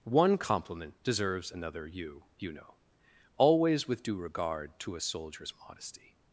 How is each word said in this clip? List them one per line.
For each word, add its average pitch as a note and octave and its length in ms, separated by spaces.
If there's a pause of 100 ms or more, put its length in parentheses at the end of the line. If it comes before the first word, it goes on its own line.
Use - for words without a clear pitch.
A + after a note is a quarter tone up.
One E3+ 360
compliment E2 640
deserves G2 480
another E2 360
you D#2+ 420 (120)
you F2 140
know, - 220 (600)
always D#3 540
with A#2+ 120
due G#2+ 160
regard D#2+ 640
to F2+ 140
a D#2+ 60
soldier's D#2+ 520 (140)
modesty." - 520 (140)